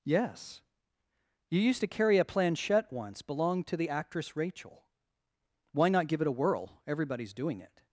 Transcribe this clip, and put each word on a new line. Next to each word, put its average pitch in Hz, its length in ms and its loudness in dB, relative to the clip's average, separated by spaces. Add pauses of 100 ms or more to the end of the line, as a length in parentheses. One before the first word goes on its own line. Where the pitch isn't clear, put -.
"Yes. 160 580 -2 (880)
You 170 100 2
used 240 240 2
to 214 60 0
carry 220 300 4
a 175 80 4
planchette 196 640 2
once 107 300 -8
belonged 165 460 -2
to 170 100 -4
the 165 120 -2
actress 151 460 -6
Rachel. - 520 -6 (840)
Why 156 180 4
not 185 180 4
give 156 140 0
it 156 60 2
a 143 40 2
whirl? 123 540 -2
Everybody's 135 480 -4
doing 123 260 -4
it." - 240 -20 (100)